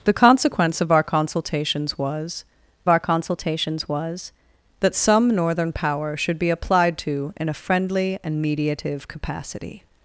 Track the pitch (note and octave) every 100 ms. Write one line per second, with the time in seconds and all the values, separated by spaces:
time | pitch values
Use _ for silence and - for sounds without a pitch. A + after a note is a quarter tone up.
0 | - G3+ A#3+ C4+ - - E3 - E3 D#3+
1 | - D#3 D#3 E3 - D3+ D3+ D3 D3 -
2 | C#3 D#3 D#3+ - - _ _ _ - E3
3 | - E3 - F3 D#3+ D#3+ - D#3 - D3
4 | E3 F3 - _ _ _ _ _ G3 -
5 | - G#3+ A#3+ G#3 E3 E3 E3 - D#3 C#3+
6 | D3+ D3+ - D#3+ E3+ E3 - F#3 F3 E3
7 | - C#3+ C#3+ - D#3+ D3 - F#3 F#3+ F#3+
8 | F#3+ F#3+ E3 D3+ D3+ D3 D3+ D3 D3 C#3+
9 | - D#3 - D#3 C#3+ - F3 G3+ _ _